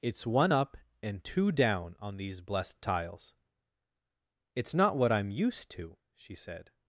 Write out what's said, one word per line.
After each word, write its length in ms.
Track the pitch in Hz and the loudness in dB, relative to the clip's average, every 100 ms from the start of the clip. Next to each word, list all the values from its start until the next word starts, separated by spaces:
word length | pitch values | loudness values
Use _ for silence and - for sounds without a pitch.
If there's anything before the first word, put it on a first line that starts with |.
"It's 240 | 120 - | -4 -4
one 280 | 120 123 180 | 0 4 4
up 260 | 139 143 - _ _ | 4 2 -6 _ _
and 220 | 107 101 | -8 -8
two 280 | - - 202 | -4 0 2
down 440 | 143 117 95 87 85 | 4 4 4 -2 -10
on 180 | 104 98 | -10 -6
these 240 | 98 92 | -8 -8
blessed 400 | 90 98 92 - | -4 -2 -2 -6
tiles." 520 | - 90 85 87 - _ _ _ _ _ _ _ _ _ _ _ _ - | -2 -2 -2 -10 -20 _ _ _ _ _ _ _ _ _ _ _ _ -6
"It's 180 | 120 | -2
not 240 | 160 196 143 | 2 2 4
what 140 | 120 | 4
I'm 200 | 107 101 | 4 2
used 380 | 107 226 - - | 0 -2 -2 -14
to," 260 | - 82 85 _ | -12 -12 -14 _
she 220 | _ - 90 | _ -16 -14
said. 360 | - 85 - _ | -12 -12 -14 _